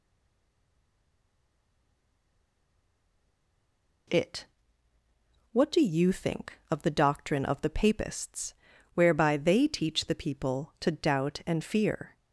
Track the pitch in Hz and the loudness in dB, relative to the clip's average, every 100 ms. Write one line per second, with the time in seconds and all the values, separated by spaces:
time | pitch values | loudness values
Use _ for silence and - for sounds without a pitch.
0 | _ _ _ _ _ _ _ _ _ _ | _ _ _ _ _ _ _ _ _ _
1 | _ _ _ _ _ _ _ _ _ _ | _ _ _ _ _ _ _ _ _ _
2 | _ _ _ _ _ _ _ _ _ _ | _ _ _ _ _ _ _ _ _ _
3 | _ _ _ _ _ _ _ _ _ _ | _ _ _ _ _ _ _ _ _ _
4 | _ 175 - - - _ _ _ _ _ | _ -2 -2 -12 -18 _ _ _ _ _
5 | _ _ _ _ _ 226 294 359 247 156 | _ _ _ _ _ -2 0 2 2 2
6 | 180 196 - - - - _ 151 170 151 | 0 0 -6 -8 -12 -20 _ -4 -2 2
7 | 143 143 - 143 - 139 156 - 214 214 | 2 0 -4 -4 -2 -2 -2 0 0 0
8 | - - - - - _ _ - _ - | -6 -10 -12 -12 -14 _ _ -20 _ 2
9 | 175 160 156 147 160 208 294 - 160 - | 4 4 2 2 2 4 2 0 -4 -4
10 | - 165 151 135 135 131 151 _ - 151 | -4 -4 -4 -4 -4 -4 -6 _ -4 0
11 | 160 139 139 - - 160 - 214 196 - | 0 0 -2 -6 -4 -4 0 0 0 -2
12 | - _ _ | -10 _ _